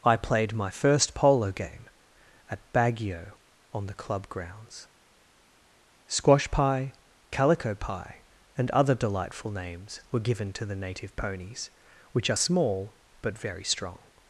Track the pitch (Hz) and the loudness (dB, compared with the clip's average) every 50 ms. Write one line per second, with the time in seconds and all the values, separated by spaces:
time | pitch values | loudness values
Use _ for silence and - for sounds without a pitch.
0 | - 120 117 110 - - 127 110 110 104 113 110 101 95 - - - 143 143 147 | 6 4 4 4 2 0 2 2 2 0 -2 -4 -4 -4 -4 2 4 4 6 6
1 | - - - - - 139 139 123 107 98 92 - 101 78 - - - - _ _ | 4 0 0 4 6 6 6 6 2 -2 -2 -4 -8 -8 -8 -16 -20 -20 _ _
2 | _ _ _ - - - _ - _ - - - - - - 120 120 120 117 107 | _ _ _ -20 -20 -20 _ -20 _ -10 -10 -10 -10 0 2 2 4 4 2 -2
3 | 110 98 90 82 85 101 - _ _ _ _ _ _ _ - 107 101 98 101 - | -4 -6 -6 -8 -12 -16 -18 _ _ _ _ _ _ _ -8 -6 -6 -6 -8 -10
4 | - - 107 98 101 - - 98 87 87 95 107 113 - - - - _ _ _ | -6 -6 -6 -6 -6 -8 -10 -10 -10 -10 -14 -18 -18 -18 -18 -20 -20 _ _ _
5 | _ _ _ _ _ _ _ _ _ _ _ _ _ _ _ _ _ _ _ _ | _ _ _ _ _ _ _ _ _ _ _ _ _ _ _ _ _ _ _ _
6 | _ - - - - 151 139 143 - - - 151 139 135 135 131 131 135 - _ | _ -6 -6 2 8 8 8 8 6 0 0 2 2 2 2 0 -4 -6 -10 _
7 | _ _ _ _ _ _ - - 135 147 170 - - 117 101 - - - 98 87 | _ _ _ _ _ _ 0 2 4 4 4 4 2 -4 -4 -4 -6 -8 -8 -8
8 | - - - - - _ _ _ _ _ _ - 127 127 - 135 143 135 135 120 | -10 -14 -18 -20 -20 _ _ _ _ _ _ -2 -2 2 4 4 4 4 4 2
9 | - 107 98 95 90 - - - - 110 104 95 90 90 85 85 98 110 - - | 2 -2 0 -2 -4 -4 -8 -10 -8 -8 -6 -6 -8 -8 -10 -12 -14 -16 -16 -18
10 | - _ - 120 107 123 117 101 107 98 95 - 113 101 101 98 95 92 92 - | -10 _ -4 -2 0 0 -2 -2 -4 -8 -6 -8 -6 -6 -6 -6 -6 -8 -8 -10
11 | - 98 _ - - 104 95 92 90 98 123 - - - _ _ _ - - - | -12 -12 _ -8 -6 -6 -6 -8 -10 -12 -12 -12 -12 -12 _ _ _ -20 -20 -20
12 | - - - 123 98 - 113 - - - 180 180 160 113 98 95 98 104 - _ | -20 -4 -2 -2 0 0 0 0 0 0 2 2 2 2 0 -2 -4 -8 -14 _
13 | _ _ _ - - 113 104 - - 107 90 87 98 - - - 101 87 92 - | _ _ _ -6 -6 -6 -6 -4 -8 -10 -8 -8 -4 -4 -4 -4 -4 -10 -12 -14
14 | - - _ - _ | -20 -20 _ -20 _